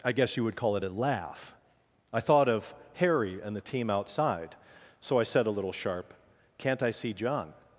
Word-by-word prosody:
I 125 - +3
guess 125 -1 +2
you 120 - +1
would 110 -1 -1
call 100 - +1
it 100 -1 -1
a 95 - -2
laugh. 125 +5 -3 0.6
I 115 - +1
thought 140 +2 +6
of 110 -4 0 0.2
Harry 110 - +2
and 105 0 -7
the 100 - -6
team 120 -5 -3
outside, 100 - -1 0.4
so - - +2
I - - +4
said 120 - +3
a 110 - +2
little 100 -2 -3
sharp: 90 0 -5 0.4
'Can't 130 0 0
I 120 -2 +3
see 110 0 -3
John?' 100 -7 -3
110 Hz, 200 wpm, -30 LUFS, 100-125 Hz, 0.6 s, thought